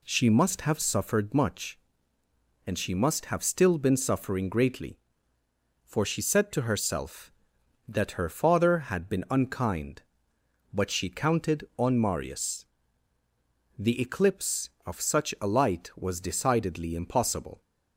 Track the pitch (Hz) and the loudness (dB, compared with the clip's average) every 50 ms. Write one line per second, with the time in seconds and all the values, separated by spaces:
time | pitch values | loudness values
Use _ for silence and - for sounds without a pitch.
0 | _ - - - 127 117 107 120 175 190 - - - 147 156 - - - - 104 | _ -4 0 4 4 6 6 6 6 4 0 -2 -2 -2 0 0 -2 0 0 0
1 | 98 - - 110 101 104 - 147 135 90 - - - - - _ _ _ _ _ | 0 0 0 -2 -2 0 0 0 0 0 -2 -6 -14 -14 -14 _ _ _ _ _
2 | _ _ _ _ _ _ _ _ _ _ _ _ _ - 90 - - - 92 92 | _ _ _ _ _ _ _ _ _ _ _ _ _ -6 -6 -6 -4 -4 0 2
3 | 113 151 - - - - - 90 - - - - 180 185 175 151 131 131 135 131 | 2 2 0 -2 -6 -6 -6 -4 -2 -4 2 4 4 4 4 4 2 2 2 2
4 | - - 104 - - - 98 95 95 92 98 113 131 127 - - 80 62 - _ | 2 0 -2 -2 -2 -2 -2 -2 -2 0 2 2 2 2 0 -4 -12 -12 -12 _
5 | _ _ _ _ _ _ _ _ _ _ _ _ _ _ _ _ _ _ - 113 | _ _ _ _ _ _ _ _ _ _ _ _ _ _ _ _ _ _ 0 0
6 | 101 - - - 104 - - 202 208 202 - 156 120 113 104 101 - - - 73 | 0 0 -2 -4 -2 2 2 2 2 2 -2 -4 0 0 -2 0 0 -2 -2 -4
7 | 69 - - - - - _ _ _ _ _ _ _ _ _ _ _ - - 110 | -6 -6 -12 -18 -20 -20 _ _ _ _ _ _ _ _ _ _ _ -6 -2 -2
8 | 101 - - - 87 80 - - - 160 175 170 170 175 175 165 139 - 98 87 | -2 -2 -2 -4 -4 -4 -2 0 2 4 4 6 4 4 2 2 -2 -4 -6 -6
9 | 85 98 104 92 87 - 131 135 127 127 - - 131 110 92 78 71 71 71 - | -4 -2 -4 -4 -2 0 2 2 2 0 -2 -2 0 0 0 -2 -6 -8 -12 -16
10 | _ _ _ _ _ _ _ _ _ _ _ _ _ _ - 98 98 - - - | _ _ _ _ _ _ _ _ _ _ _ _ _ _ -2 -2 -2 0 -2 -4
11 | - 90 - - - 151 165 165 - - 156 151 - - _ - 120 127 127 120 | -4 -6 -6 -2 0 0 0 2 2 0 -2 -2 -4 -14 _ -2 0 2 4 4
12 | 113 101 90 73 65 65 65 - - - - - - _ _ _ _ _ _ _ | 2 2 0 -2 -4 -6 -8 -8 -6 -6 -8 -10 -14 _ _ _ _ _ _ _
13 | _ _ _ _ _ _ _ _ _ _ _ _ _ _ _ - 98 113 120 131 | _ _ _ _ _ _ _ _ _ _ _ _ _ _ _ 0 0 0 2 2
14 | 123 - - - 190 202 190 - - - - - - - _ _ _ - - - | -2 -4 0 2 4 2 4 2 -6 -4 -4 -4 -6 -10 _ _ _ -12 -8 -6
15 | - - - 151 - - - - - 101 104 127 143 113 90 85 - - - - | -4 0 0 0 0 -2 -6 -4 -2 0 2 2 2 2 0 -2 -6 -18 -12 -6
16 | 82 92 90 87 95 87 - - - 131 123 117 101 92 82 87 85 82 82 82 | -4 -4 -4 -4 -6 -4 -4 0 2 2 2 2 0 -2 -6 -4 -6 -4 -4 -4
17 | 87 - - 127 110 - - 82 - - - _ _ _ _ _ _ _ _ | -6 0 0 0 0 0 -4 -6 -8 -10 -18 _ _ _ _ _ _ _ _